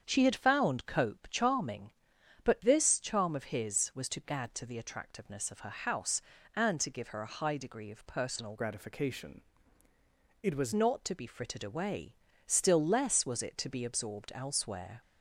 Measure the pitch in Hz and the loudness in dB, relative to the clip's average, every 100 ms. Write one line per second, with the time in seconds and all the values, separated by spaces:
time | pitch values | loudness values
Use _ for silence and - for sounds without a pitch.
0 | - - 262 - 262 277 202 127 - 165 | 2 6 6 6 4 6 4 0 0 2
1 | 113 - - - 240 269 143 101 101 _ | 2 0 -10 0 2 2 -2 -6 -12 _
2 | _ _ _ - - - 214 302 - - | _ _ _ 0 2 4 6 6 6 2
3 | - 214 175 147 - 131 110 101 - 135 | 2 0 2 -2 -2 -4 0 0 -2 -4
4 | 127 131 - 143 120 - 120 117 - - | -6 -6 -4 -4 -4 -8 -8 -8 -8 -10
5 | - - - 101 - - - - - 160 | -10 -14 -14 -8 -8 -8 -12 -6 -4 -2
6 | - - - - - - 226 160 147 123 | -2 -4 -6 -20 -10 0 0 2 -2 -4
7 | 113 107 110 - 156 147 127 113 107 107 | -6 -6 -8 -2 -2 -2 -6 -10 -12 -12
8 | - - 127 - 107 107 110 104 113 - | -8 -4 -4 -4 -8 -4 -4 -4 -12 -2
9 | 143 - 73 - _ _ _ _ _ _ | -2 -2 -12 -16 _ _ _ _ _ _
10 | _ _ _ _ 202 139 127 208 226 269 | _ _ _ _ -2 0 0 4 2 2
11 | - 185 120 - 117 - 101 135 202 127 | -6 -8 -8 -8 -10 -6 -6 -4 -4 -4
12 | 82 _ _ _ - - 190 165 156 233 | -8 _ _ _ 0 2 6 6 6 2
13 | 269 - 139 120 107 - 139 131 120 - | 4 0 0 -2 -4 -6 -6 -4 -2 -4
14 | 110 104 - - 135 - - 95 92 113 | -4 -8 -10 -8 -4 -4 -4 -8 -8 -14
15 | _ _ | _ _